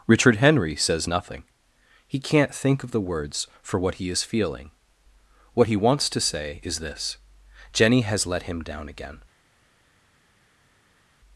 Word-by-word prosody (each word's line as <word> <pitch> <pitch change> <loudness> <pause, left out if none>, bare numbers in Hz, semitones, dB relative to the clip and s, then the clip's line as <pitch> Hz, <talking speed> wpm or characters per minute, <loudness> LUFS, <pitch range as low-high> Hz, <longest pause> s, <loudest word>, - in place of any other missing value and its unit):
Richard 115 +1 +7
Henry 135 - +4
says - - +1
nothing. - - -5 0.6
He 140 - -5
can't 145 0 +2
think 135 -1 0
of 125 - -11
the 115 - 0
words 80 -7 -5
for - - -3
what - - -2
he 90 - -7
is 90 - 0
feeling. 75 - -4 0.8
What 120 -1 +4
he 110 -2 0
wants 125 +8 +3
to - - -3
say 75 -1 -2
is 85 -2 -4
this 80 -3 -6 0.6
Jenny 125 +3 +5
has 105 -5 -1
let 90 -1 -4
him 85 -3 -8
down 75 -2 -11
again. - - -15
100 Hz, 150 wpm, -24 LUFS, 80-125 Hz, 0.8 s, Richard